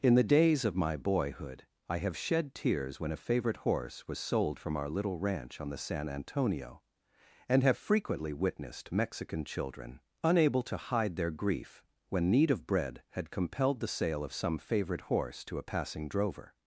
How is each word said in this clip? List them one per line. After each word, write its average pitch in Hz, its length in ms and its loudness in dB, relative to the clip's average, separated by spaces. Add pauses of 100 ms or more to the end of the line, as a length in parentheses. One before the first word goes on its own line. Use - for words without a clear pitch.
In 123 120 8
the 123 80 8
days 147 420 4
of 92 100 0
my 80 220 2
boyhood 71 680 -2 (200)
I 87 120 -2
have 85 180 -2
shed 160 380 -2
tears 71 440 -2
when 78 120 -2
a 76 120 -6
favorite 117 340 0
horse 67 500 -2
was 73 100 -6
sold 90 400 0
from 78 180 -4
our 73 140 -2
little 95 300 -2
ranch 80 420 -4
on 73 80 -4
the 71 80 -6
San 76 320 -4
Antonio, 71 720 -4 (680)
and 131 140 4
have 131 160 4
frequently 78 560 0
witnessed 73 580 -2
Mexican 90 540 -2
children 64 540 -6 (240)
unable 156 400 4
to - 260 -6
hide 107 280 0
their 85 140 0
grief 78 520 -2 (260)
when 90 220 4
need 147 180 6
of 95 160 0
bread 71 440 0
had 85 200 -6
compelled 131 500 -2
the 110 80 -4
sale 78 360 -2
of 71 100 -8
some 82 240 -2
favorite 92 440 -2
horse 78 440 -2
to 82 140 -6
a 69 40 -8
passing 78 460 -4
drover. 101 460 -4 (140)